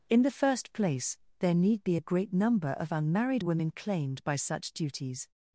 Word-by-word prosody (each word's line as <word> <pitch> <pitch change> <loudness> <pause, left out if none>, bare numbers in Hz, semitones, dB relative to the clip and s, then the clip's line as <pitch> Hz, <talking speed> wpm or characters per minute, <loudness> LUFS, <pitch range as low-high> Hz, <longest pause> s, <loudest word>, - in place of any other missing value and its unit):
"In 235 +2 +7
the 280 - +3
first 270 -5 0
place, 155 - -1 0.2
there 180 -2 +3
need 200 +5 +3
be 180 -3 +2
a 165 - +1
great 185 +6 -1
number 205 -4 +3
of 165 +4 -4
unmarried 200 +11 +1
women 165 -2 0
claimed 155 -10 -4
by 150 -2 0
such 155 +3 -3
duties. 135 -5 -5
175 Hz, 185 wpm, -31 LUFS, 155-215 Hz, 0.2 s, In